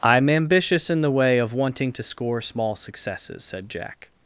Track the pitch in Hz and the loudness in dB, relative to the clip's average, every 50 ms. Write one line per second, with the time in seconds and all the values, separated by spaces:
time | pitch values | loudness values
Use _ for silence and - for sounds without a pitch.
0 | - 117 120 127 135 143 151 160 160 156 180 185 180 - 185 165 - - 170 160 | 6 6 6 6 6 4 2 2 2 4 2 2 4 2 2 2 2 2 0 2
1 | 151 143 135 135 131 127 127 123 120 113 117 127 135 135 131 - 139 127 - - | 2 2 2 2 4 4 4 2 2 0 0 -2 -2 -2 -2 -2 -4 -4 -4 -4
2 | 110 - - - 123 117 120 117 110 - - 120 113 110 107 - - - - - | -6 -6 -6 -4 -4 -4 -4 -4 -4 -6 -4 -4 -4 -2 -2 -4 -8 -8 -6 -6
3 | - 104 95 - - - - - - - - 95 95 113 - 87 - - - _ | -6 -6 -6 -8 -10 -10 -10 -8 -8 -8 -8 -10 -10 -10 -10 -10 -10 -12 -14 _
4 | - _ _ _ _ | -20 _ _ _ _